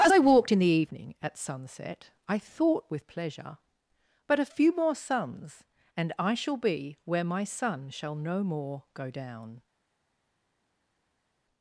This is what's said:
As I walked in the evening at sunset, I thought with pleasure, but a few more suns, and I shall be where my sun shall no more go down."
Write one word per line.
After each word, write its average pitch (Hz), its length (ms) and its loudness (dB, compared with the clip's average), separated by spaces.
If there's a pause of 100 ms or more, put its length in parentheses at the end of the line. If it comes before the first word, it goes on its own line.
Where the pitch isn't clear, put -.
As 339 100 8
I 381 100 8
walked 262 320 8
in 196 80 6
the 170 160 6
evening - 440 -4
at - 160 -8
sunset, - 760 -12 (180)
I 208 100 -2
thought 320 500 0
with 151 200 -8
pleasure, - 500 -10 (720)
but 294 100 4
a 285 60 0
few 320 280 2
more 330 220 0
suns, - 720 -6 (320)
and 165 200 -2
I 190 180 0
shall 285 220 -4
be 147 460 -2
where 170 220 -2
my 180 180 -4
sun 147 480 -6
shall 151 240 -8
no 170 300 -4
more 143 400 -6 (100)
go 131 160 -8
down." 120 500 -14 (2000)